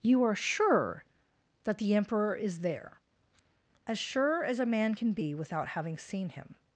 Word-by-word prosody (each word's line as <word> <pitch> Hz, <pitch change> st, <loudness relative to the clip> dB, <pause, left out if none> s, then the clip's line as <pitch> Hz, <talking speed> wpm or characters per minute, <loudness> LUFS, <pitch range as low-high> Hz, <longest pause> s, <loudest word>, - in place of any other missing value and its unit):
"You 250 Hz, +2 st, +6 dB
are 225 Hz, -3 st, +4 dB
sure 420 Hz, -, +3 dB, 0.6 s
that 215 Hz, -3 st, -1 dB
the 210 Hz, -2 st, +1 dB
Emperor 210 Hz, 0 st, +2 dB
is 190 Hz, -6 st, -4 dB
there." 175 Hz, -2 st, -5 dB, 0.9 s
"As 225 Hz, -3 st, -3 dB
sure 295 Hz, +8 st, +1 dB
as 255 Hz, -2 st, -1 dB
a 235 Hz, -2 st, +2 dB
man 220 Hz, 0 st, +2 dB
can 225 Hz, +1 st, 0 dB
be 150 Hz, -6 st, -3 dB
without 155 Hz, +1 st, -4 dB
having 165 Hz, -1 st, -5 dB
seen 190 Hz, +2 st, -6 dB
him." -, -, -16 dB
215 Hz, 170 wpm, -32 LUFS, 185-235 Hz, 0.9 s, You